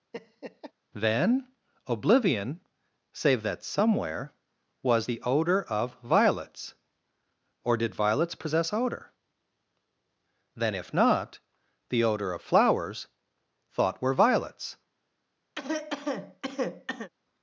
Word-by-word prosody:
Then, 170 Hz, -, +2 dB, 0.4 s
oblivion 145 Hz, -, +2 dB, 0.5 s
save 130 Hz, -7 st, +2 dB
that 105 Hz, -1 st, -4 dB
somewhere 205 Hz, -, 0 dB, 0.5 s
was 120 Hz, -2 st, +2 dB
the 120 Hz, -1 st, -4 dB
odor 165 Hz, +10 st, +2 dB
of 110 Hz, +3 st, -3 dB
violets. 120 Hz, -, +1 dB, 0.9 s
Or 120 Hz, 0 st, +2 dB
did 115 Hz, 0 st, -2 dB
violets 120 Hz, +12 st, +1 dB
possess 160 Hz, +4 st, -1 dB
odor? 240 Hz, +2 st, -2 dB, 1.4 s
Then, -, -, -1 dB
if -, -, -7 dB
not, -, -, +2 dB, 0.5 s
the 120 Hz, -2 st, +2 dB
odor 105 Hz, -4 st, 0 dB
of 85 Hz, -, -8 dB
flowers -, -, +2 dB, 0.6 s
thought 95 Hz, -, -1 dB
were 130 Hz, +1 st, +1 dB
violets. 240 Hz, -, +2 dB
125 Hz, 85 wpm, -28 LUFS, 110-170 Hz, 1.4 s, Then